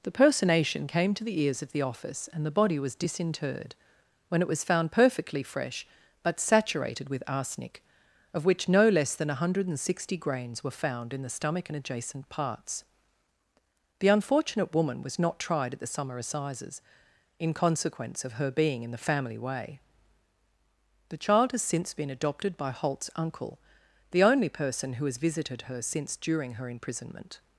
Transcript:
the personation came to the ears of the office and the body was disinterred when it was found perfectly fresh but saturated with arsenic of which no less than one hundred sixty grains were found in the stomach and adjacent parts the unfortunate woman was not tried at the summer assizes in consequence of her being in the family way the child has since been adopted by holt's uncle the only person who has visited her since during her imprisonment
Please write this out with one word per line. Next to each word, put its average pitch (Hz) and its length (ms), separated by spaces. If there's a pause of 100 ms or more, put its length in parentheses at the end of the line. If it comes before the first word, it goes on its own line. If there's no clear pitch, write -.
the 196 80
personation 165 760
came 180 260
to 208 100
the 208 180
ears 143 200
of 147 120
the 147 100
office - 500
and 156 120
the 156 60
body 180 280
was 139 160
disinterred 160 800 (540)
when 165 120
it 175 60
was - 160
found 165 280
perfectly 226 520
fresh 131 420 (380)
but 170 160
saturated 160 720
with 131 180
arsenic - 560 (500)
of 156 100
which 180 240
no 196 220
less 156 240
than 156 140
one 147 100
hundred 180 400
sixty - 400
grains 127 460
were 131 80
found 120 420
in 135 80
the 127 80
stomach 165 400
and 151 80
adjacent 131 540
parts - 560 (1120)
the 190 80
unfortunate 208 680
woman 151 280
was - 180
not 170 180
tried 143 360
at - 80
the 120 60
summer 131 300
assizes 139 640 (580)
in 160 160
consequence 156 720
of 120 100
her 135 180
being 139 320
in 117 80
the 117 60
family 131 400
way 127 440 (1300)
the 160 80
child 226 340
has 240 100
since - 320
been 147 160
adopted 147 460
by 135 160
holt's - 460
uncle - 420 (520)
the 180 120
only 233 260
person 131 440
who 131 120
has 123 120
visited 151 460
her 127 180
since - 340
during 151 380
her 123 160
imprisonment - 720 (160)